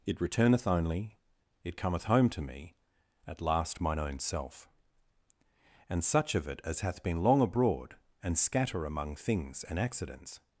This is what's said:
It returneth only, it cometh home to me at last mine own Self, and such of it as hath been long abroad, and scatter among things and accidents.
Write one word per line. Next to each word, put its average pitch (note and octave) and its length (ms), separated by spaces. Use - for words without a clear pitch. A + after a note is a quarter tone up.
It F#2+ 140
returneth A#2+ 480
only, F2 500
it F2 140
cometh F2+ 280
home A#2+ 260
to - 100
me C#2 340
at - 140
last D#2+ 400
mine D#2 200
own C#2+ 200
Self, - 480
and F2 160
such - 320
of D2+ 120
it C2+ 160
as - 180
hath F#2 220
been E2+ 200
long C3 180
abroad, G2 540
and F2 160
scatter B2+ 480
among D2+ 300
things D#2 480
and E2+ 160
accidents. F2+ 640